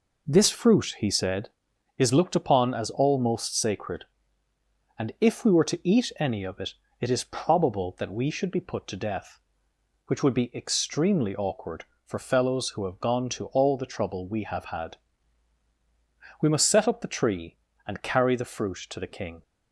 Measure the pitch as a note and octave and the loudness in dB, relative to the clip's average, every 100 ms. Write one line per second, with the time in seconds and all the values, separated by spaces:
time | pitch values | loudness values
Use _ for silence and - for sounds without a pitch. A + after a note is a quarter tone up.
0 | _ _ - D#3 G#3+ - A#3+ F#3 - - | _ _ 4 6 6 4 6 6 4 -4
1 | G#2 - F#2+ F#2+ G#2+ _ _ _ _ - | -2 0 -2 -2 -6 _ _ _ _ 0
2 | B2+ C3+ F3+ E3+ - C#3 B2 A#2 A2 - | 4 4 2 -2 4 4 4 0 -6 2
3 | C#3 C#3 A#2+ A2+ - - A2+ G2 - E2+ | 2 4 0 -2 -4 -2 -2 -2 -6 -10
4 | - _ _ _ _ _ _ _ _ - | -12 _ _ _ _ _ _ _ _ -8
5 | A2 - A3+ - A3+ E3+ D#3 - F3 A#3 | -8 2 2 4 4 4 4 0 2 2
6 | - - C#3+ G#2+ F#2+ F2+ F#2+ - _ _ | 2 -4 -2 -2 -6 -8 -10 -10 _ _
7 | A#2+ B2 - - - E3 D3+ G2+ F2+ - | -2 -2 -4 -8 0 2 2 0 -6 -6
8 | F#2+ G2+ C#3 - F#3 F#3 - G#2+ - F#2+ | -6 -2 -4 -4 -4 -4 -6 -10 -8 -8
9 | G#2+ E2+ - _ _ _ _ _ _ _ | -6 -6 -8 _ _ _ _ _ _ _
10 | _ C3+ D3 A#2+ B2 A#2+ - - - - | _ 0 2 2 -2 -6 -4 -4 -4 0
11 | F3+ F#3+ G#2 G2 G2 - - E2 - _ | 2 2 0 -2 -4 -4 -10 -12 -14 _
12 | _ A2 - C3 B2+ C3 - - G2 F2+ | _ -10 0 2 2 -2 -4 -6 -8 -4
13 | A#2 B2 B2 - G2+ C3+ C#3 C3+ C3 - | -2 -2 -2 -8 -2 2 2 0 -6 -4
14 | G2 F#2 F#2 A2 G2+ F2+ - E2+ E2 - | -4 -4 -6 -6 -4 -8 -8 -10 -10 -14
15 | _ _ _ _ _ _ _ _ _ _ | _ _ _ _ _ _ _ _ _ _
16 | _ _ - - D#3 D3+ - F3 A#3+ - | _ _ -20 -2 0 2 4 4 2 -2
17 | - - B2 F#2 E2 _ _ _ - G2 | -8 0 0 0 -6 _ _ _ -12 -10
18 | - C3 B2+ B2 B2 - G#2 F2+ - - | -2 2 2 0 -2 -4 -6 -6 -12 -10
19 | F2+ - F2+ E2 _ _ _ | -10 -10 -12 -12 _ _ _